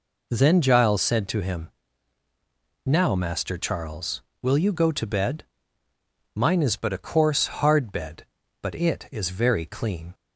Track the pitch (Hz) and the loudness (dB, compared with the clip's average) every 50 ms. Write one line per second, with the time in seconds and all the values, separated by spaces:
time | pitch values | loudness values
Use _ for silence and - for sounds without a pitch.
0 | _ _ _ _ _ _ 120 107 131 151 180 185 135 131 127 123 120 107 104 98 | _ _ _ _ _ _ 2 4 4 6 6 6 6 6 4 6 6 4 2 2
1 | - - 123 113 98 - - 107 90 95 90 85 82 - _ _ _ _ _ _ | 0 0 0 0 0 -2 -4 -2 -2 -2 -4 -4 -6 -10 _ _ _ _ _ _
2 | _ _ _ _ _ _ _ _ _ _ _ _ _ _ _ _ _ 127 143 175 | _ _ _ _ _ _ _ _ _ _ _ _ _ _ _ _ _ 0 2 2
3 | 185 143 101 90 90 85 85 - - - 92 85 - - 98 85 82 78 78 78 | 2 2 0 0 0 -2 -4 -6 -4 -6 -6 -6 -4 -4 -4 -4 -4 -6 -8 -8
4 | - - - - _ _ _ _ - 127 135 147 175 208 180 156 170 160 151 - | -8 -8 -8 -10 _ _ _ _ -2 0 2 2 2 0 2 2 0 0 0 -2
5 | 117 101 101 98 95 110 151 156 - _ _ _ _ _ _ _ _ _ _ _ | -4 -2 -2 0 0 -2 -4 -6 -12 _ _ _ _ _ _ _ _ _ _ _
6 | _ _ _ _ _ _ _ 104 113 147 185 180 156 120 - - - 104 95 - | _ _ _ _ _ _ _ 0 2 2 2 2 2 0 0 -2 -2 -4 -4 -4
7 | - - - 160 156 151 147 - - - - - - 151 151 151 131 104 - 90 | -8 0 2 2 2 4 2 0 -4 -4 -4 0 2 4 4 4 2 0 -6 -6
8 | 78 76 82 - - _ _ _ _ _ _ _ - 95 87 - 170 170 120 - | -6 -6 -12 -16 -20 _ _ _ _ _ _ _ -8 -6 -4 -2 -2 -2 -2 -2
9 | - - - 113 95 87 92 92 117 123 113 87 80 - - - - 110 92 80 | -8 -10 -8 -6 -6 -6 -4 0 0 2 2 0 -2 -6 -6 -4 -4 -4 -4 -4
10 | 82 87 - _ _ _ _ | -8 -12 -14 _ _ _ _